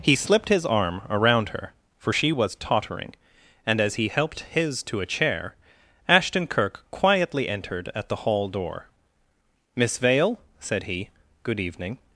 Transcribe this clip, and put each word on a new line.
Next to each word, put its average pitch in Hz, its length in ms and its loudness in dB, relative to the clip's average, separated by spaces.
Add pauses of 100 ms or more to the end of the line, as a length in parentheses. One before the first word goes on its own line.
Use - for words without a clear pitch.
He 143 140 6
slipped 214 340 2
his 185 160 4
arm 95 440 0
around 110 400 4
her, - 240 -10 (240)
for - 140 -2
she 147 220 0
was 123 260 0
tottering; - 600 -4 (500)
and 110 160 2
as 104 140 0
he 110 140 0
helped - 320 -2
his 156 420 -2
to 104 180 -4
a 90 40 -4
chair, 92 500 -2 (520)
Ashton 175 400 2
Kirk - 440 -2
quietly 185 580 0
entered 92 460 -6
at 107 140 -6
the 104 80 -2
hall 104 300 0
door. 90 420 -6 (840)
"Miss 120 220 2
Vale," 143 420 2 (200)
said 98 240 -4
he, 92 260 -8 (340)
"good 113 160 -2
evening." 92 380 -6 (180)